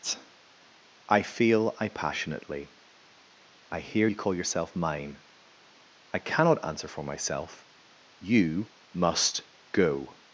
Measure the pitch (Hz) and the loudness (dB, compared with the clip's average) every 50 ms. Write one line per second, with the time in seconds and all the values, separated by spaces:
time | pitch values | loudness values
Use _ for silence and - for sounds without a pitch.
0 | - - - 67 - - - - - - - - - - - - _ - - - | -6 -6 -8 -8 -10 -20 -20 -20 -20 -20 -20 -20 -20 -20 -20 -20 _ -20 -20 -20
1 | - - 104 104 101 - - - 117 113 113 107 110 113 - - 110 104 - - | 0 2 2 2 2 0 0 4 4 6 6 6 4 0 0 -2 -4 -4 -4 -4
2 | - 73 73 - - 80 76 - - - 76 71 71 - - - - - - - | -6 -4 -4 -4 -6 -6 -6 -8 -8 -8 -8 -8 -8 -12 -18 -20 -20 -20 -20 -20
3 | - - - - - - - - - - - - - - - 82 - - - 110 | -20 -20 -20 -20 -20 -20 -20 -20 -20 -20 -20 -20 -14 -10 -8 -8 -8 -2 2 4
4 | 107 110 101 - - 104 92 87 90 - - 87 82 - - 90 85 80 76 73 | 4 4 2 0 -2 -2 -2 -2 -4 -2 -2 -4 -4 -4 -4 -2 -2 -2 -2 -4
5 | 71 71 69 - - - - - - - - _ - - - - - - _ _ | -6 -10 -14 -16 -20 -20 -20 -20 -20 -20 -20 _ -20 -20 -20 -20 -20 -20 _ _
6 | - - - - - - - - 160 170 151 - - - 78 - - - - 80 | -14 -6 -6 -6 -4 -2 2 4 4 4 4 2 0 -6 -6 -8 -10 -10 -10 -8
7 | 73 71 73 76 - - 73 69 80 85 - - - - - - - - - - | -6 -6 -6 -6 -4 -4 -4 -4 -6 -8 -14 -20 -20 -20 -20 -20 -20 -20 -20 -20
8 | - - - - - 92 120 113 92 80 78 92 113 - _ - - _ - 90 | -20 -20 -20 -12 -2 2 4 4 4 4 0 -2 -4 -6 _ -20 -20 _ -2 2
9 | 87 85 82 - - - - - - - _ - - - - 104 92 80 71 69 | 2 2 2 2 -2 -2 -2 -4 -12 -12 _ -20 -14 -2 2 4 4 4 2 -2
10 | 69 - - - - - | -6 -10 -16 -20 -20 -20